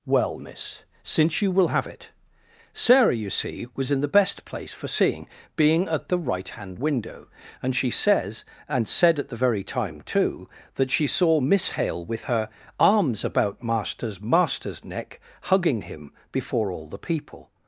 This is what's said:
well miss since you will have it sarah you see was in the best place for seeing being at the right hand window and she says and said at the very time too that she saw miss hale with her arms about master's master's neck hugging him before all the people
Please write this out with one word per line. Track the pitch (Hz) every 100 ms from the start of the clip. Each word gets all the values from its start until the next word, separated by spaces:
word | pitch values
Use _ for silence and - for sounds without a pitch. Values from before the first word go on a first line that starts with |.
well | 131 131 95 78
miss | 71 - - - _ _
since | - - 160 -
you | 196
will | 185 175
have | 139
it | - 87 - _ _ _ _ _ _
sarah | - - 262 214
you | 120 101
see | - 92 85 117
was | - 131
in | 139
the | 139
best | 202 190 -
place | - - 80
for | - 131
seeing | - 180 80 80 - -
being | - 151 165 185
at | 160 -
the | 180
right | 147 92 95
hand | - 95 90
window | 147 135 90 73 73 - - -
and | 131
she | 127 127
says | - - 180 95 113 - - -
and | 143 110
said | - 170 147
at | -
the | 110
very | 127 107
time | 95 127 98 76
too | - 196 147 71 92 - -
that | - 135
she | - 143
saw | - 170 160
miss | 135 190 -
hale | - 104 85
with | 87 113
her | - 117 107 - - -
arms | 170 214 160 107
about | 120 - 104 -
master's | 117 113 - - 113 92
master's | 107 165 156 - 104 85
neck | 95 90 - - - -
hugging | - 190 165 113
him | 95 80 76 _ _
before | 135 - 127 101
all | 85 78
the | -
people | - 160 - 73 - _